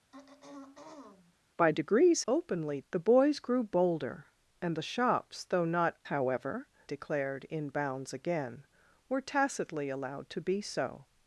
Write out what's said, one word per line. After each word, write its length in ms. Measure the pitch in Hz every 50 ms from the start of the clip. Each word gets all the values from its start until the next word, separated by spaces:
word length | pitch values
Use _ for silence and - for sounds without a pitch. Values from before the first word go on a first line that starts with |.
| _ _ - 269 277 277 285 277 277 285 285 277 269 269 277 294 302 320 311 294 254 214 196 185 175 _ _ _ _ _ _
By 140 | - 170 160
degrees, 540 | 156 160 147 - 196 240 359 349 330 - -
openly, 540 | - 254 330 349 - 202 170 156 147 147 139 - _
the 80 | - 180
boys 400 | 160 214 240 262 269 294 285 -
grew 240 | - - 247 254
bolder, 640 | 226 208 - 175 185 180 170 151 143 120 - 151 - _ _ _ _ _ _ _
and 140 | - 170 160
the 80 | 160
shops, 640 | 151 - - - 247 240 185 - - _ - - -
though 200 | _ - 180 170
not 320 | 165 165 175 170 165 - _ _
however 640 | - 170 143 127 127 131 123 - 139 175 247 285 _ _ _ _
declared 640 | - 147 - - - 160 143 135 135 135 135 - -
in 220 | 160 160 151 139
bounds 420 | - 147 143 139 131 135 135 -
again, 540 | - 127 - 170 175 156 139 120 120 143 - _ _ _ _ _ _ _ _ _
were 140 | 247 269
tacitly 680 | 262 - - 285 277 269 - - 180 - 165 151 143 139
allowed 400 | 135 135 135 127 139 143 139 _
to 140 | - 185
be 180 | 156 - 190 202
so. 460 | 208 - - 160 135 - - - 135 _ _ _ _